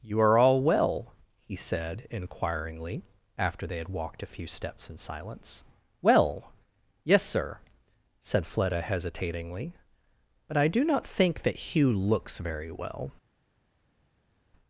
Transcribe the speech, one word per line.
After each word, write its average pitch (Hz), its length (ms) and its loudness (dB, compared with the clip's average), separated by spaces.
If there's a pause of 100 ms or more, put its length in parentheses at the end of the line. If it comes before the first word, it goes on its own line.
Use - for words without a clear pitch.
"You 107 160 -2
are 110 180 6
all 131 240 6
well?" 131 520 2 (300)
he 101 120 -8
said 82 540 -4
inquiringly, 82 920 -6 (340)
after 90 300 -2
they 87 100 -4
had 82 120 -6
walked 85 340 -6
a 98 40 -10
few - 200 -10
steps - 420 -8
in 82 80 -12
silence. - 680 -8 (380)
"Well? 165 520 4 (500)
yes, 190 200 4
sir," 76 360 -2 (600)
said - 260 0
Fleda 90 360 0
hesitatingly, 85 920 -6 (760)
"but 151 100 -2
I 147 100 4
do 220 160 2
not 302 220 0
think - 380 0
that - 120 2
Hugh 143 360 2
looks 101 480 0
very 80 320 -6
well." - 400 -8 (1600)